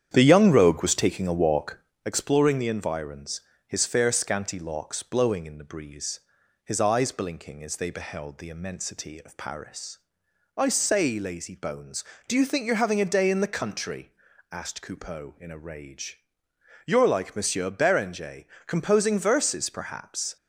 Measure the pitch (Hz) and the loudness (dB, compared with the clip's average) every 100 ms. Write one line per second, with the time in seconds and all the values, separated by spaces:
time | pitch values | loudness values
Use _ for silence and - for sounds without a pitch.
0 | _ 131 131 185 214 127 87 78 90 - | _ 6 10 10 10 10 8 6 0 2
1 | 101 - 92 85 80 73 - - _ _ | 0 0 -2 2 2 2 -2 -16 _ _
2 | 107 - - 143 147 135 120 110 90 80 | -6 -6 0 4 4 2 -2 -2 -4 -4
3 | 76 71 71 - _ _ _ 101 - 123 | -6 -12 -12 -12 _ _ _ -4 0 2
4 | 120 120 - 101 98 92 80 78 - - | 2 0 -2 -2 -2 -8 -6 -8 -8 -10
5 | - 123 123 95 78 76 76 80 73 73 | -4 0 2 0 -6 -14 -12 -12 -12 -10
6 | - - _ _ _ _ - 107 104 117 | -10 -10 _ _ _ _ -8 0 2 4
7 | 131 - 92 78 - 73 76 - 90 87 | 0 -2 -6 -8 -14 -14 -12 -6 -6 -6
8 | 82 87 73 73 85 80 92 87 - - | -10 -10 -10 -12 -12 -10 -10 -8 -10 -10
9 | - 78 - - - 76 - - - - | -12 -14 -18 -12 -10 -10 -12 -14 -16 -16
10 | _ _ _ _ _ - 269 - - 208 | _ _ _ _ _ -2 0 0 2 2
11 | 151 110 95 87 - 92 82 71 69 - | 2 0 -4 -6 -10 -8 -8 -8 -10 -12
12 | - - - 254 269 294 226 214 226 208 | -12 -20 -2 0 2 0 0 0 2 2
13 | 190 196 190 190 202 - 110 - - 69 | 2 2 2 2 0 -2 -6 -6 -8 -10
14 | - _ _ _ _ 87 85 - - 92 | -12 _ _ _ _ -12 -10 -12 -12 -12
15 | - 82 71 - 85 78 80 76 71 67 | -10 -10 -12 -14 -16 -12 -12 -12 -14 -14
16 | - - _ _ _ _ _ - - 233 | -14 -14 _ _ _ _ _ -16 0 4
17 | 233 101 95 107 - 95 92 95 160 175 | 6 4 -2 -4 -2 -2 -2 2 4 4
18 | 98 87 76 69 - - - 170 151 214 | 0 -8 -12 -12 -20 -20 -4 -4 4 4
19 | 214 208 190 285 - - - - - - | 4 2 2 2 2 -4 -6 -8 -10 -12
20 | - - - - | -12 -8 -8 -10